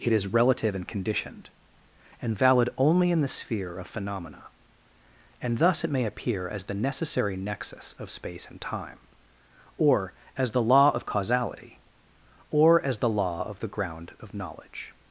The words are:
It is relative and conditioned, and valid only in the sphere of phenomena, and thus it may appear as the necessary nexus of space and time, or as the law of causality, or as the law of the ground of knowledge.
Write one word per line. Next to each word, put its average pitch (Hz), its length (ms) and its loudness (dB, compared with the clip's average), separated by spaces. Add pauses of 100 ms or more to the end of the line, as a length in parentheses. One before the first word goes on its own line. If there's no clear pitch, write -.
It 117 100 0
is 104 140 2
relative 113 480 2
and 92 140 -6
conditioned, 92 640 -6 (680)
and 113 160 -2
valid 127 400 4
only 175 360 4
in 170 100 2
the 143 60 2
sphere 95 500 -4
of 92 80 -8
phenomena, 98 600 -8 (920)
and 117 200 -2
thus 170 240 2
it 156 80 -2
may 131 140 0
appear 101 420 -4
as 95 160 -6
the 101 100 -6
necessary 113 640 -2
nexus - 640 -6
of 107 100 -8
space - 400 -6
and 98 100 -18
time, 90 380 -8 (800)
or 120 380 2 (200)
as 127 160 0
the 123 100 2
law 135 340 6
of 123 100 -4
causality, 107 760 -2 (680)
or 160 320 6
as 127 160 -2
the 123 120 2
law 95 380 0
of 101 120 -10
the 113 80 -4
ground 85 520 -6
of 107 140 -14
knowledge. - 600 -10 (160)